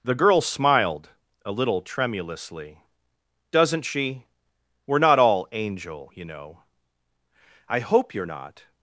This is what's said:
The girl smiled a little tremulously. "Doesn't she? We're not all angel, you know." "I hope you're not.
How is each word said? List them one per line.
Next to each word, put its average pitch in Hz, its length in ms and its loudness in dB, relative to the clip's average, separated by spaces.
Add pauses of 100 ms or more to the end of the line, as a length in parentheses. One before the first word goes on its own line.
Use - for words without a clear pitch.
The 127 120 0
girl 170 260 6
smiled 113 680 0 (360)
a 101 60 -6
little 104 320 -2
tremulously. 85 960 -8 (720)
"Doesn't 160 320 2
she? 135 420 -8 (640)
We're 139 100 0
not 151 220 6
all 107 320 4
angel, 87 640 -8
you 90 100 -14
know." 78 380 -16 (1040)
"I 123 120 0
hope 214 340 0
you're 95 100 -4
not. 73 400 -12 (200)